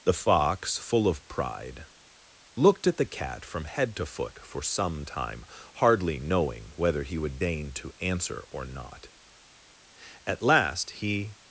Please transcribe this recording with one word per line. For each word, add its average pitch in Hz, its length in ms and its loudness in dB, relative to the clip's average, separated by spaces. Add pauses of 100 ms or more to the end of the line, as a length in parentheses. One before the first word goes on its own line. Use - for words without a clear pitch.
The 92 100 4
fox, 85 640 2
full 113 280 2
of 82 200 0
pride, 62 580 -6 (680)
looked 185 320 4
at 180 100 4
the 139 100 2
cat - 380 -8
from 80 200 -6
head 113 320 -2
to 85 100 -2
foot - 400 -8
for - 160 -8
some 82 420 -2
time, 58 420 -6 (300)
hardly 90 440 6
knowing 67 560 0
whether 80 260 2
he 76 160 -4
would 71 220 -4
deign 76 360 -2
to - 280 -10
answer 92 500 -4
or 69 140 -8
not. 64 420 -12 (1200)
At 95 140 -2
last 113 500 2
he 104 440 -4 (160)